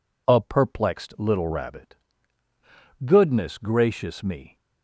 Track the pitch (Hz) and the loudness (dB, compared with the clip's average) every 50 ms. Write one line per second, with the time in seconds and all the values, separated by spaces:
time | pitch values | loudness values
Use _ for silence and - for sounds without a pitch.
0 | _ _ _ _ _ - 123 117 - _ - 143 135 - _ - 110 95 85 - | _ _ _ _ _ 4 4 4 2 _ 0 0 0 0 _ -2 -2 -2 -2 -4
1 | - - - - 107 107 107 92 85 82 80 76 64 60 - - - _ - _ | -12 -16 -10 -6 -2 -2 0 0 -2 -4 -4 -6 -8 -10 -14 -18 -20 _ -20 _
2 | _ _ _ _ _ _ _ _ _ _ _ _ _ _ - - _ _ _ _ | _ _ _ _ _ _ _ _ _ _ _ _ _ _ -20 -20 _ _ _ _
3 | 131 123 175 208 196 156 127 110 87 78 - - - 101 113 117 117 117 104 - | 0 4 6 6 6 4 2 -2 -2 -4 -10 -10 -6 -2 0 2 2 0 0 -6
4 | - 87 - - - 95 87 - 65 - _ _ _ _ _ _ | -10 -10 -10 -6 -6 -6 -6 -6 -12 -20 _ _ _ _ _ _